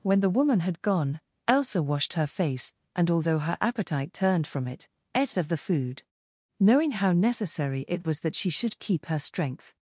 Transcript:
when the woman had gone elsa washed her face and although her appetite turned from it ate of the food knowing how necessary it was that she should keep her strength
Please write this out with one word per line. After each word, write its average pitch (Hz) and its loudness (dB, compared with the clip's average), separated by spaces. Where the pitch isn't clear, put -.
when 196 4
the 196 2
woman 247 4
had 170 -2
gone 156 0
elsa 262 2
washed 143 -2
her 160 0
face 139 -4
and 175 2
although 160 2
her 156 -2
appetite 170 -2
turned 185 0
from 127 -4
it - -10
ate 269 0
of 160 0
the 160 -2
food 131 -2
knowing 269 6
how 196 0
necessary 170 0
it 170 -6
was 156 -2
that 156 -2
she - -2
should - -4
keep - -2
her 160 -2
strength - -6